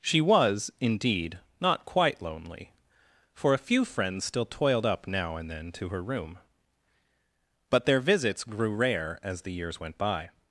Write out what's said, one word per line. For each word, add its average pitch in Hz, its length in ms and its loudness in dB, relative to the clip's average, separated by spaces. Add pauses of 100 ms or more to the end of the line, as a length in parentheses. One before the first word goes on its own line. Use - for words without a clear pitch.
She - 180 2
was, 151 600 4
indeed, 101 600 0 (200)
not 180 260 0
quite - 360 2
lonely, 82 520 -10 (600)
for 139 200 2
a 131 60 2
few 247 260 2
friends 95 400 -2
still 120 200 -2
toiled 127 400 0
up 101 220 0
now 90 300 -2
and 82 120 -8
then 80 240 -8
to 92 160 -6
her 90 140 -6
room; 92 360 -6 (1300)
but 123 160 4
their 135 140 4
visits 131 440 2
grew 107 320 -2
rare 101 460 0
as 92 220 -6
the 92 100 -6
years 85 260 -6
went 82 180 -10
by. 90 340 -2 (180)